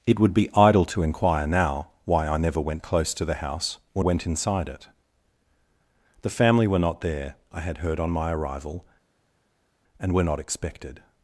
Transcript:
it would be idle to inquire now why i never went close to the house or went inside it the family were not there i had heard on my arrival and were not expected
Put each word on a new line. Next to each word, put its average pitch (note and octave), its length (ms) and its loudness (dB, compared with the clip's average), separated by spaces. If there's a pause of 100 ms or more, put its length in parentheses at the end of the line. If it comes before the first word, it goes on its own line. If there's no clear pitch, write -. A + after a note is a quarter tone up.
it A2+ 120 4
would G#2 140 4
be G#2 220 2
idle G#2 300 8
to - 180 -4
inquire D#2 420 0
now D#2 460 -2 (140)
why D#2+ 200 2
i D2+ 120 -2
never D#2+ 240 0
went D#2 200 -6
close E2 340 -2
to E2 100 -4
the D2+ 100 -4
house - 440 -8 (140)
or F#2+ 100 -2
went F2+ 260 0
inside F2 440 -4
it C#2 200 -16 (1300)
the G#2+ 80 -4
family A#2 360 4
were F#2+ 120 2
not E2+ 220 0
there D2 340 -6 (160)
i E2 100 -10
had D#2+ 180 -8
heard D#2+ 200 -4
on E2 120 -4
my E2 220 -2
arrival D2+ 540 -8 (1120)
and F2+ 160 -2
were F2+ 100 2
not D2+ 160 -2
expected - 600 -10 (240)